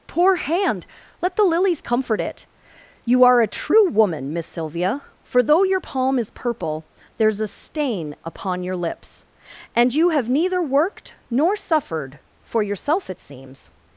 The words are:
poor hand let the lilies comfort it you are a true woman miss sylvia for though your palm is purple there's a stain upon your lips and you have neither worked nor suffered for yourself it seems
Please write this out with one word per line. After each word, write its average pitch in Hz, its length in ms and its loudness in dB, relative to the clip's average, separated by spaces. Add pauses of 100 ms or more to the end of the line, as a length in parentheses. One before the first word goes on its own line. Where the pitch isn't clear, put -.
poor 359 280 2
hand 302 500 -2 (360)
let 370 140 -2
the 427 80 2
lilies 359 380 2
comfort 240 380 -2
it - 280 -8 (580)
you 247 180 4
are 247 180 6
a 214 60 2
true 392 420 2
woman 170 420 0
miss 165 160 -2
sylvia 175 540 -2 (200)
for 247 220 2
though 311 200 4
your 381 160 0
palm 262 420 0
is 220 100 -2
purple 160 560 -4 (320)
there's 214 220 2
a 214 80 0
stain 180 760 -2
upon 180 400 -6
your 185 120 -4
lips - 500 -6 (480)
and 240 200 2
you 330 160 2
have 240 200 0
neither 349 320 0
worked 294 540 -2 (140)
nor 311 260 2
suffered 151 640 -4 (240)
for 226 180 -2
yourself 208 480 -2
it 185 100 -8
seems 135 500 -8 (260)